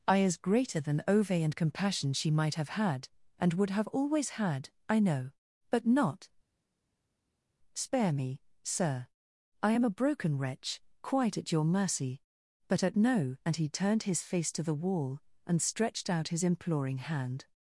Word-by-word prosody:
I 190 - +7
is 190 -3 +3
greater 210 0 +1
than 150 +1 -1
ove 200 0 +4
and 160 -4 +1
compassion 170 -3 0
she 155 +4 +1
might 155 0 +2
have 155 -3 -3
had, 175 -12 -1 0.3
and 175 -1 +3
would 200 +3 +2
have 210 +2 0
always 285 +4 0
had, 165 -10 -3 0.2
I 220 +1 +4
know, 140 -10 +1 0.4
but 240 -2 +1
not, 250 +5 +3 1.4
Spare 230 - +1
me, 135 0 -4 0.2
sir! 135 -10 -1 0.6
I 210 +2 +5
am 240 +2 +4
a - - +4
broken 225 - 0
wretch, 135 +1 -4 0.2
quite 255 -9 +1
at - - -4
your 155 -2 +2
mercy!' 160 -7 +1 0.5
but 190 -1 +1
at 185 +3 +1
no 210 - +3
And 165 -2 0
he 155 -3 -1
turned 200 +8 +1
his 185 -6 0
face 170 -4 -1
to 170 - -3
the 160 - -1
wall, 150 -4 -2 0.2
and 175 -2 +1
stretched 225 +3 0
out 165 -4 0
his 170 0 -1
imploring 155 -7 0
hand. 130 -1 -5
175 Hz, 165 wpm, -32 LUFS, 150-205 Hz, 1.4 s, I